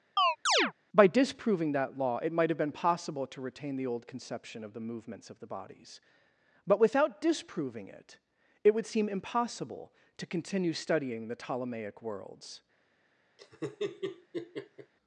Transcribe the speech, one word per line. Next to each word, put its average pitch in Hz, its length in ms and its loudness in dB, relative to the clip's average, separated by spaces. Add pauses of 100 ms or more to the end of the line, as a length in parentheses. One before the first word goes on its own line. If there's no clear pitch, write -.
(920)
By 202 140 10
disproving 180 640 2
that 135 260 -2
law 127 200 0
it 165 160 -2
might 165 160 4
have 160 80 0
been 147 160 -2
possible 170 540 0
to - 140 -14
retain 135 360 -8
the 131 100 -2
old 120 200 -4
conception 117 580 -10
of 104 80 -12
the 117 80 -10
movements 113 500 -10
of 104 80 -16
the 117 80 -14
bodies, - 540 -14 (680)
but 202 140 6
without 262 400 4
disproving 131 680 -2
it, - 320 -20 (460)
it 214 100 10
would 220 120 -2
seem 214 220 2
impossible 196 840 -4 (240)
to - 100 -8
continue 180 460 -2
studying 131 560 -2
the 117 80 -6
Ptolemaic 120 680 -6
worlds. - 600 -10 (2500)